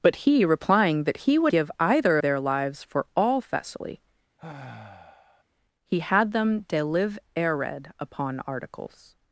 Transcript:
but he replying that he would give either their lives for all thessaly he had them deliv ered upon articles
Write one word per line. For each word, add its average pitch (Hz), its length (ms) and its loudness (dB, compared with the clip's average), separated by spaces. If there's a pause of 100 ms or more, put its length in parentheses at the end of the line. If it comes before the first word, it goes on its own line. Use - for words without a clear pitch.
but - 160 4
he 277 280 4
replying 160 580 4
that - 220 -4
he 277 120 4
would 320 160 4
give 160 320 2
either 185 420 4
their 143 180 0
lives 139 440 -2
for - 220 -4 (100)
all 240 260 2
thessaly - 600 -10 (1800)
he 175 160 0
had 208 300 2
them 220 320 0
deliv 170 560 -2 (180)
ered 147 640 -4
upon 135 420 -6
articles - 760 -12 (160)